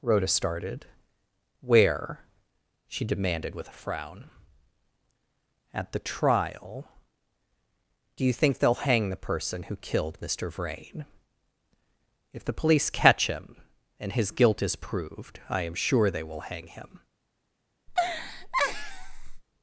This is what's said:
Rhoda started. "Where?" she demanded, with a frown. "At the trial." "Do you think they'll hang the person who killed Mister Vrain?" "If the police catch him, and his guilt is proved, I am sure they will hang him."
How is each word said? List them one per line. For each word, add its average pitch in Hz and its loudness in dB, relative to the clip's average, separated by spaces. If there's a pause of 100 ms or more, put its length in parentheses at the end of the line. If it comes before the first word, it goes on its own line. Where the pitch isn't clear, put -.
Rhoda 107 4
started. 90 -2 (720)
"Where?" 104 4 (640)
she - -6
demanded, 87 -2
with 82 -8
a - -20
frown. 87 -8 (1400)
"At 104 -6
the - -4
trial." 110 -2 (1300)
"Do 131 -2
you 127 4
think 143 2
they'll 127 2
hang 113 2
the 95 -4
person 87 -4
who - -6
killed 80 -2
Mister - -6
Vrain?" 85 -8 (1300)
"If - -14
the 131 -2
police 156 4
catch - 6
him, - -8 (380)
and 101 -4
his 110 0
guilt 113 4
is 95 -2
proved, - -8
I 92 -2
am 82 -6
sure 110 4
they 85 -4
will 78 -8
hang 82 -10
him." - -16 (2500)